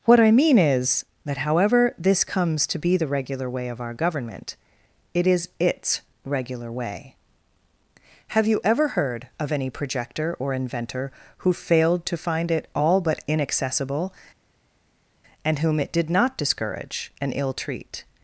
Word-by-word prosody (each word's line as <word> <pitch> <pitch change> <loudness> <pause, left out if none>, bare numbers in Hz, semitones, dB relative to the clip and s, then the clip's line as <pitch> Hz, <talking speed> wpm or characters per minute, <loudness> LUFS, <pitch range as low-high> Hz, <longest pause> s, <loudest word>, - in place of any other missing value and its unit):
'What 235 0 +9
I 220 -1 +7
mean 270 +3 +7
is, 135 -8 +3 0.2
that 140 -1 -4
however 200 - +4
this 190 +2 +4
comes 165 -6 +1
to 165 - -3
be 175 +4 +2
the 165 -3 -1
regular 135 -1 -3
way 125 0 -4
of 120 -1 -7
our 120 -1 -6
government, 145 -4 -4 0.6
it 175 +1 +1
is 180 -1 +2
its - - +1 0.2
regular 130 -4 -4
way. 120 -4 -7 1.2
Have 220 0 +2
you 220 -1 +3
ever 260 +8 +3
heard 125 - -2
of 150 -1 -3
any 135 -3 -1
projector 140 +5 -4
or 135 +2 -2
inventor 130 0 -4 0.3
who 185 - +2
failed 170 +1 +2
to 170 - -1
find 165 +1 -2
it 165 -1 0
all 165 +6 +3
but 160 -3 0
inaccessible, 145 +2 -1 1.3
and 155 -2 +1
whom 155 -1 +2
it 145 - -2
did 170 -1 0
not 245 +9 +3
discourage 145 -3 -3
and 140 -1 -2
ill 135 -1 -1
treat? - - -7
155 Hz, 155 wpm, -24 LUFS, 130-175 Hz, 1.3 s, What